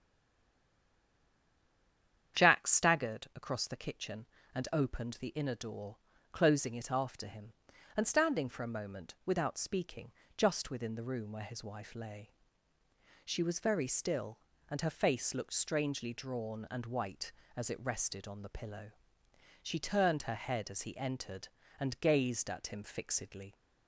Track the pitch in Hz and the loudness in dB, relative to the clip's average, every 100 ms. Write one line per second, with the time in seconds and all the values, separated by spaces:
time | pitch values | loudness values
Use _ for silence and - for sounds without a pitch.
0 | _ _ _ _ _ _ _ _ _ _ | _ _ _ _ _ _ _ _ _ _
1 | _ _ _ _ _ _ _ _ _ _ | _ _ _ _ _ _ _ _ _ _
2 | _ _ _ - 175 - - - 170 160 | _ _ _ 6 8 8 4 6 6 4
3 | 117 110 - - - 131 - 123 - - | 0 -6 -10 -14 -4 -2 -2 -4 -8 -8
4 | - 107 - _ - 131 127 156 135 - | -10 -10 -12 _ -8 -6 -2 2 2 0
5 | 120 - 123 151 143 117 113 107 101 - | -4 -6 -6 -2 -2 -2 -6 -8 -10 -12
6 | _ _ _ - 165 147 127 120 - 131 | _ _ _ 6 8 8 2 -4 0 0
7 | 131 - 101 107 107 - - - - - | 0 -6 -12 -10 -14 -20 -20 -20 -4 0
8 | 226 302 320 220 131 - 120 113 101 98 | 4 4 4 2 -2 -4 -4 -4 -6 -10
9 | 82 - - 180 147 - - 190 175 - | -12 -8 0 2 2 -2 -2 -2 -2 -10
10 | - _ _ - 208 - - 127 113 113 | -16 _ _ 4 4 4 -4 -4 -2 -4
11 | 117 131 104 107 104 113 107 104 104 117 | -2 -4 -4 -6 -6 -8 -8 -10 -10 -8
12 | 110 104 104 _ _ _ _ _ _ _ | -8 -10 -16 _ _ _ _ _ _ _
13 | _ - - - 170 170 233 202 131 - | _ -18 -6 0 0 2 2 2 2 2
14 | - 143 107 110 _ _ - 147 160 - | 2 0 -2 -10 _ _ -8 -2 -2 2
15 | 175 127 - 127 - - - 156 147 139 | 2 4 0 -2 -2 -2 0 0 0 -2
16 | 120 120 135 123 110 110 107 123 113 123 | -6 -6 -4 -4 -4 -6 -6 -6 -2 -2
17 | 101 90 - - - - 117 113 127 110 | -2 -6 -12 -14 -12 -4 -4 -2 -2 -2
18 | - 98 104 101 101 - 110 104 107 - | -2 -4 -8 -10 -8 -8 -8 -8 -12 -18
19 | _ _ _ - - - - 165 - 202 | _ _ _ -20 -20 -14 -6 -4 0 4
20 | 185 151 - 110 - 120 101 95 113 - | 4 4 -2 -6 -2 -2 -2 -6 -6 -4
21 | 131 131 - 95 - _ - - 135 - | -4 -4 -6 -10 -12 _ -20 -4 -4 2
22 | 165 147 127 117 - 90 - 104 104 - | 4 6 4 0 -4 -6 -8 -10 -8 -8
23 | - - 107 98 98 _ _ _ | -4 -4 -4 -12 -14 _ _ _